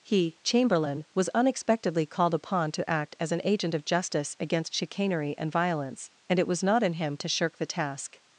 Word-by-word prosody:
He, 175 -6 +1
Chamberlain, 160 - +3
was 190 -2 +1
unexpectedly 225 -9 +2
called 170 +2 +1
upon 165 0 0
to - - -3
act 155 -2 -1
as 165 0 -3
an 170 +2 0
agent 190 -3 +1
of 155 -3 -2
justice 170 -4 -1
against 165 0 -2
chicanery 170 -5 -1
and 155 -1 -4
violence, 165 -6 -1 0.2
and 180 0 +3
it 175 - +2
was 180 0 -1
not 220 +5 +4
in 185 -4 +2
him 150 -3 -4
to 170 - -6
shirk 165 0 0
the 160 - -3
task. 145 -6 -5
170 Hz, 195 wpm, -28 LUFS, 155-185 Hz, 0.2 s, not